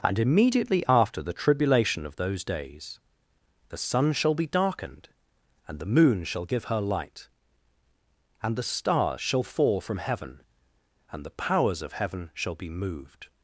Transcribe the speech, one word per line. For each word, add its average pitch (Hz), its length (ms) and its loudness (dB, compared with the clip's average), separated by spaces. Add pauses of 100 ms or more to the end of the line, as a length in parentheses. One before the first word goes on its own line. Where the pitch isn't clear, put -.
And 98 140 2
immediately 185 680 2
after 117 340 4
the 82 120 -6
tribulation 135 720 2
of 73 100 -10
those 92 280 -4
days, 73 560 -8 (680)
the - 80 -12
sun 147 360 2
shall 151 200 2
be 156 140 -2
darkened 180 640 -2 (580)
and 78 120 -6
the 80 60 -8
moon 117 380 6
shall 87 220 -4
give 123 200 -2
her 110 160 0
light 98 480 -4 (1120)
and 113 140 -2
the 120 80 -4
stars 110 580 0
shall 127 220 0
fall 120 380 2
from 101 160 -4
heaven 87 440 -6 (680)
and 73 140 -10
the 80 40 -8
powers 113 520 0
of 76 120 -8
heaven 92 400 -4
shall - 220 -6
be 85 140 -10
moved. 85 580 -8 (160)